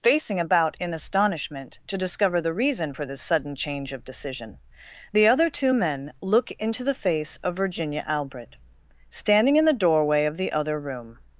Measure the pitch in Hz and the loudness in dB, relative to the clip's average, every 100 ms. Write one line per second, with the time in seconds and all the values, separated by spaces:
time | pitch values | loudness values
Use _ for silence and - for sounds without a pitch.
0 | 233 302 - 190 165 175 160 - 175 165 | 4 2 0 -4 2 2 2 -2 -6 -6
1 | - 196 208 160 - 139 135 - - 196 | -2 0 0 0 -6 -10 -12 -16 -8 -4
2 | 185 - 196 175 165 165 277 214 156 139 | -4 0 0 2 -2 0 -2 0 -4 -4
3 | 135 139 - 165 143 143 151 143 139 131 | -4 -2 2 0 0 -6 -6 -6 -6 -8
4 | - 127 143 127 113 - - - - - | -6 -4 -4 -6 -12 -14 -20 -20 -20 -20
5 | - 214 214 262 330 - 262 247 170 139 | -2 4 4 4 2 2 0 2 0 -2
6 | 143 - 190 214 254 277 220 220 254 269 | -8 -8 2 2 2 -4 -4 -2 -2 0
7 | 190 156 151 - - 175 190 170 156 147 | 0 0 -2 -4 -4 -2 -4 -2 -4 -4
8 | - 151 139 127 117 - - _ _ _ | -2 -4 -4 -10 -14 -20 -20 _ _ _
9 | - - - 208 247 294 311 254 180 156 | -12 -6 2 4 6 4 4 4 4 4
10 | 151 151 151 160 190 151 147 151 143 127 | 4 2 0 -2 -2 -2 -2 -4 -6 -8
11 | 113 117 - | -10 -18 -20